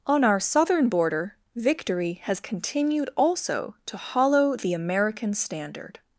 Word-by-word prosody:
On 285 -1 +3
our 205 -4 +5
southern 305 - +3
border 165 0 -1 0.2
victory 190 - -2
has 195 -2 -3
continued 290 +8 -2
also 335 +7 0
to - - -9
hollow 275 +1 +3
the 185 -6 -3
American 205 +5 -1
standard. 150 -7 -6
215 Hz, 125 wpm, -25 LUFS, 180-285 Hz, 0.2 s, our